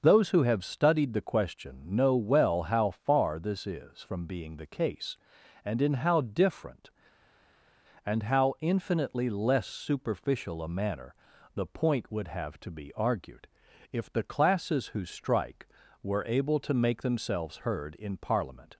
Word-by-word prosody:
Those 215 -2 +8
who 175 -5 +5
have 115 -7 +2
studied 150 -2 +3
the - - 0
question 70 +8 -3
know 130 +2 +5
well 115 - +4
how 110 +4 +2
far 145 - +2
this 100 +4 -5
is - - -10
from 90 -2 -7
being 80 -3 -9
the 80 - -11
case, - - -3 0.5
and 105 +3 -2
in 145 +1 +3
how 165 +5 +3
different, 160 - -1 1.2
and 110 +2 0
how 135 +3 +3
infinitely 160 -7 0
less 115 +4 +1
superficial 120 - -3
a 80 - -6
manner 95 +2 -4 0.4
the - - -2
point 150 -8 0
would 105 -4 -4
have 80 -4 -7
to - - -10
be 75 -4 -12
argued, 110 -3 -2 0.4
if - - -5
the - - 0
classes 155 -3 +2
who 105 -4 -5
strike 85 - -2 0.4
were 100 +1 -1
able 140 +6 +1
to 145 - -2
make 120 -2 +2
themselves 115 - -2
heard 75 +2 -4
in 100 -1 -7
Parliament. 65 -1 -3
115 Hz, 150 wpm, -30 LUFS, 90-140 Hz, 1.2 s, Those